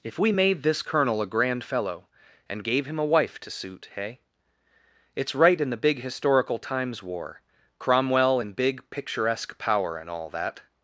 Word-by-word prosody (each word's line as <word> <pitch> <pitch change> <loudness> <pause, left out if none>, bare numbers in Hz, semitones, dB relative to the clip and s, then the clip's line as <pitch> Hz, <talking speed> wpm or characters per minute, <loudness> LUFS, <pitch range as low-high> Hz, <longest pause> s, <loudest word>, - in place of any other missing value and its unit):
If 115 - -10
we 210 +5 +4
made 190 -4 +3
this 155 -1 +2
colonel 125 -8 +1
a - - -1
grand 120 +4 0
fellow, - - -4 0.4
and 105 +1 -7
gave 130 +4 +1
him 155 +2 -7
a 150 - +1
wife 160 +1 +3
to - - -12
suit 95 -1 -10
hey? 105 +5 -7 1.0
It's 135 - -3
right 175 +1 +7
in 145 -4 -1
the 120 - -3
big 145 +2 +2
historical 130 -1 +1
times 130 -4 -4
war; 90 -2 -9 0.4
Cromwell 130 0 +4
in 110 -4 -3
big, 130 +5 -1
picturesque 115 -5 -3
power, 100 -7 0
and 80 +1 -12
all 85 -2 -7
that. - - -5
130 Hz, 175 wpm, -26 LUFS, 110-145 Hz, 1.0 s, right